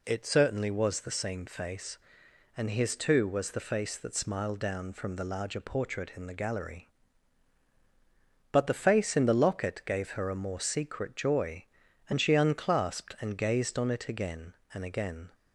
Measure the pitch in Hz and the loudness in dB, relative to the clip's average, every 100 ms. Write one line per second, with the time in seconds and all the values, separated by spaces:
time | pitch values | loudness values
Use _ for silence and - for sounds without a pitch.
0 | - 113 - 151 131 104 104 101 107 - | -2 -4 4 4 6 2 -2 2 2 0
1 | - - 101 92 90 - 87 95 - - | -6 -6 -4 -6 -8 -8 -8 -8 -10 -14
2 | _ - - _ _ - 110 107 120 - | _ -20 -20 _ _ -6 -4 0 0 0
3 | - 151 98 98 95 110 - 107 104 - | 4 4 4 -2 -2 -6 -2 -2 -2 -8
4 | - - - 98 104 104 101 92 92 98 | -6 -6 -4 -2 -2 -2 -4 -4 -8 -8
5 | 101 92 92 95 101 104 - 135 123 - | -6 -4 -4 -4 -4 -6 -6 -4 -4 -6
6 | 87 - 90 90 104 113 82 82 - _ | -8 -10 -12 -6 -4 -4 -6 -12 -18 _
7 | _ _ _ _ _ _ _ _ _ _ | _ _ _ _ _ _ _ _ _ _
8 | _ _ _ _ _ 139 139 131 185 214 | _ _ _ _ _ 4 4 2 6 6
9 | 202 151 123 117 160 - 95 - - 98 | 4 4 6 6 6 4 -4 -4 -4 -4
10 | 98 - 95 95 98 90 - - 151 - | -4 -4 -4 -4 -6 -4 -2 -2 -4 -6
11 | 101 - 135 143 82 85 - _ _ _ | -8 -2 0 2 0 -6 -16 _ _ _
12 | - 143 - 151 151 147 - 165 90 - | -4 0 6 6 6 2 2 2 2 -4
13 | - - 107 101 107 120 117 - 123 120 | -12 -8 -6 0 2 2 0 -2 -2 -2
14 | - 110 95 82 82 _ _ 101 92 90 | -4 -4 -4 -6 -12 _ _ -8 -6 -4
15 | 101 82 87 _ _ | -4 -6 -12 _ _